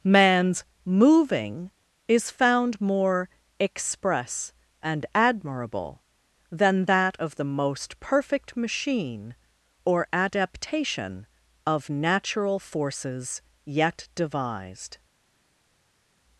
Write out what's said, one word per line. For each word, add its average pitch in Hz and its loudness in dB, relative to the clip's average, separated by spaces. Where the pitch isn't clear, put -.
Man's 185 6
"moving" 185 4
is 226 2
found 247 2
more 190 0
"express - -4
and 156 -4
admirable" 135 -2
than 190 2
that 190 2
of 160 -6
the 143 -4
most 139 -4
perfect - -2
machine 147 -6
or 175 0
adaptation 180 -4
of 156 -2
natural 190 -2
forces 135 -8
yet 156 -2
devised. 120 -6